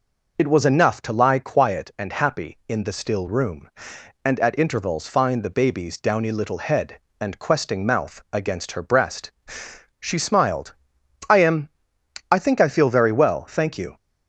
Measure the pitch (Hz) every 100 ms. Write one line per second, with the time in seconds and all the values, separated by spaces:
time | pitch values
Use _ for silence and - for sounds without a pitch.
0 | _ _ _ - 147 151 139 139 156 -
1 | - 110 127 131 - - 123 90 - -
2 | 95 - 143 - 78 - - 110 101 -
3 | - 104 90 117 123 76 69 - - -
4 | - _ 135 127 117 - 160 113 95 80
5 | - 131 131 123 101 98 131 95 85 -
6 | 110 107 113 107 101 90 - 120 80 -
7 | _ _ 104 95 - 156 - 98 104 117
8 | 71 - _ 107 98 87 - 90 87 127
9 | 101 - - _ - - - - _ _
10 | - 170 - 202 123 78 67 _ _ _
11 | _ _ - 202 165 160 147 _ _ _
12 | _ - _ 185 277 262 160 156 139 123
13 | 113 110 143 78 - - 156 - 87 -
14 | _ _